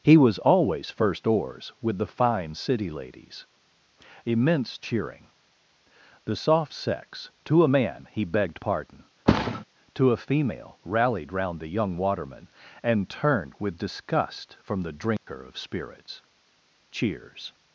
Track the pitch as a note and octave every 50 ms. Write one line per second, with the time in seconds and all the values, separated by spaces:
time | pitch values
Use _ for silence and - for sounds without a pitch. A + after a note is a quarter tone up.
0 | _ C#3+ D#3 D#3+ C#3 A#2 G2 - - C3 E3+ F#3+ D#3 G2+ E2 C#2+ - - - -
1 | A2+ G2+ F2 - - A#2 A2+ G2 D2+ B1+ B1 C2+ - - - _ - A2+ G#2 F#2
2 | F2+ - - - B2 A#2+ A#2 G2 E2+ D#2 D#2+ - - - C3 A2 G#2 E2+ D#2 D2
3 | C2 B1+ - - - - - - - _ _ _ _ _ _ _ _ _ _ _
4 | - - - - _ A#2 A#2 A2+ B2 D#3+ F3 D3 A#2 - - - - - B2 G#2+
5 | E2 B1+ - - - _ _ _ _ _ _ _ _ _ _ _ _ _ _ _
6 | - - - _ _ A2+ G#2+ - - D#3 D#3 E3 D3+ - - - - A#2 F2+ B1+
7 | - _ - - - - _ _ _ - D3+ E3+ E3 C#3 C3 C#3 A#2+ F2+ C2+ B1+
8 | C2+ - - A2 G#2 E2+ E2 G#2+ G2+ E2+ D#2+ - - A2 G2 D#2 D2 _ - C#2+
9 | - _ _ _ _ - - - - - - - - _ _ _ _ _ _ -
10 | C3 B2+ A#2 G#2+ - - C#3 D3+ D3+ A#2 D#2+ A#1 - - - _ _ E2 G2+ A2+
11 | A#2+ B2+ A2+ F2+ D2+ - F#2 F#2+ F#2+ F#2 E2+ D#2 D#2+ D#2 E2+ A2 A2 G2 F2 E2
12 | F#2 G2 G2 F2 D2+ C2+ B1+ A#1 - - _ - - - - - - A#2 A#2 G#2
13 | F#2+ - - - - D3+ C#3 G#2 D2+ C2 - _ G#2 G2+ E2+ D#2+ G#2+ F#2 - -
14 | _ - E3 D3+ - - - - - _ - _ _ - G#2+ F#2+ F2+ E2 D2 D2+
15 | - A2+ A2 G#2 _ - D2 C2 C2 C2 - - - - - F2+ D2 A1+ - -
16 | _ - - - _ _ _ _ _ _ _ _ _ _ _ _ _ _ - -
17 | C3 G#2 D#2+ B1 A1+ - - - - - _ _ _ _